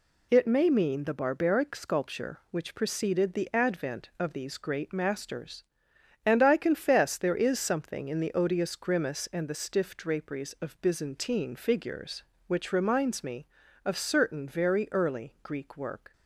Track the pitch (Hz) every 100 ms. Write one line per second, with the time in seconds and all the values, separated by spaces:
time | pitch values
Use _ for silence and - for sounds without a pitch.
0 | _ _ _ 247 233 247 339 247 160 135
1 | 147 143 131 131 170 208 294 - - 156
2 | - - - 151 _ 175 - - 220 -
3 | 202 180 196 202 - 233 247 - 135 117
4 | - - 175 143 131 - - 143 - 190
5 | 185 202 - 123 113 - _ _ _ _
6 | _ _ 214 226 269 311 339 302 - 247
7 | 143 - 180 - 240 262 - 165 - 139
8 | 139 156 160 - 175 180 170 - - 180
9 | 139 147 - 180 151 147 - 196 185 -
10 | 165 156 - 139 143 - 156 - 180 165
11 | 147 139 - 240 131 120 - 233 - 73
12 | - - _ _ _ 175 - 185 196 254
13 | 269 - 139 123 - _ - _ - -
14 | - 302 - 156 139 165 180 190 214 190
15 | 170 127 127 _ - 147 - - 131 -
16 | - _